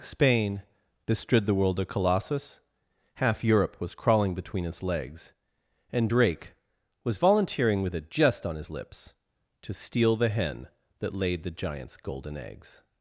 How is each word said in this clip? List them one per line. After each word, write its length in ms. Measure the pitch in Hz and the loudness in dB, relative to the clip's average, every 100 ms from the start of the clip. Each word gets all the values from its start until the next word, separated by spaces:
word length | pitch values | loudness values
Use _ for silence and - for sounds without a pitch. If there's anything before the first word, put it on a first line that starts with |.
Spain 600 | - - 139 120 104 101 - _ _ _ - | -10 2 4 4 2 -4 -8 _ _ _ -2
bestrid 380 | 113 - 117 | -2 4 2
the 100 | 104 | 4
world 220 | 98 95 92 | 2 2 0
a 80 | |
Colossus, 760 | 95 - 90 92 - 143 - - _ _ _ _ _ | -2 0 2 2 0 -6 -6 -18 _ _ _ _ _
half 280 | - 127 101 | -2 -2 0
Europe 380 | 113 107 90 - | 4 4 4 -2
was 140 | 87 | -8
crawling 380 | - - 110 101 | -2 2 4 2
between 320 | 90 - 95 | -2 -4 -4
its 160 | 87 - | -4 -4
legs, 520 | 92 82 65 80 - _ _ _ _ _ _ | -2 -2 -4 -12 -20 _ _ _ _ _ _
and 180 | 123 113 | -2 2
Drake 460 | 117 110 78 - _ _ _ _ _ | 4 2 0 -12 _ _ _ _ _
was 140 | 123 104 | -6 2
volunteering 640 | 180 208 185 - 117 101 | 4 4 2 0 2 2
with 140 | 95 | 0
a 80 | 85 | -4
jest 420 | 78 147 147 - | -6 2 2 2
on 120 | 87 78 | -6 -6
his 120 | 76 | -8
lips 460 | 76 - - - _ _ _ _ _ | -10 -10 -14 -14 _ _ _ _ _
to 100 | - | -12
steal 420 | 98 - 120 113 | -10 -4 2 2
the 140 | 110 117 | 4 2
hen 400 | 110 82 58 64 _ _ _ | 0 -2 -4 -14 _ _ _
that 160 | 101 | -8
laid 300 | 95 92 87 | -2 -2 -2
the 60 | 90 | -4
giant's 460 | 80 87 73 60 - | -6 -6 -6 -12 -12
golden 400 | - 69 71 73 | -10 -8 -8 -10
eggs. 460 | 55 52 - - _ _ | -10 -16 -20 -20 _ _